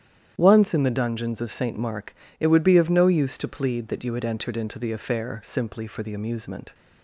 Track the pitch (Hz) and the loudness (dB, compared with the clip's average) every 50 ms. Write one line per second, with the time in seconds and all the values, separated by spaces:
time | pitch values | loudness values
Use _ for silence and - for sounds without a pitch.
0 | _ _ _ _ _ _ _ - 165 190 214 214 202 - - 151 135 131 117 127 | _ _ _ _ _ _ _ 4 6 8 8 8 6 4 2 0 2 2 0 0
1 | 123 117 117 110 117 117 117 - 120 113 - - 127 120 - - 120 117 107 107 | -2 -2 -2 -4 -4 -6 -4 -4 -6 -6 -4 -4 -4 -4 -2 -4 -4 -4 -4 -6
2 | - - _ _ - - _ _ - 160 160 160 156 190 180 175 165 160 175 175 | -10 -12 _ _ -20 -20 _ _ 2 4 4 4 6 6 6 6 4 4 4 4
3 | 180 185 180 160 139 131 - - - 127 - - 135 131 120 120 117 110 - - | 4 4 4 2 0 -2 -2 -6 -6 -8 -4 -4 -2 -2 -2 -2 -4 -6 -6 -4
4 | - 123 117 120 120 117 113 110 - - 107 117 110 107 - 113 120 113 110 107 | -4 -4 -4 -2 -2 -2 -4 -4 -4 -4 -4 -4 -4 -6 -6 -6 -6 -4 -6 -6
5 | - - 120 113 113 120 - 117 - - - 135 120 107 - 117 113 110 - - | -4 -4 -2 -2 -2 -6 -8 -10 -10 -4 -4 -4 -4 -2 -6 -8 -10 -8 -8 -8
6 | 107 110 104 101 104 113 117 113 - - 95 - - - _ _ _ _ _ _ | -6 -6 -6 -6 -4 -4 -4 -6 -6 -8 -10 -10 -12 -14 _ _ _ _ _ _